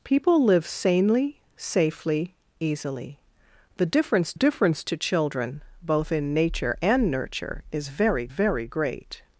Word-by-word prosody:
People 300 +3 +4
live 180 -8 +5
sanely, 215 +12 +2 0.2
safely, 160 -1 -1 0.3
easily. 145 -3 -5 0.6
The 180 - +2
difference 210 - +1
difference 200 - +2
to 170 - -3
children, 145 -5 -2 0.2
both 155 0 -1
in 145 -2 -1
nature 155 -6 0
and 220 +2 +3
nurture, 130 -1 -5
is 150 -2 -5
very 140 - 0
very 130 - -1
great. 155 +4 -5
165 Hz, 120 wpm, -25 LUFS, 145-205 Hz, 0.6 s, live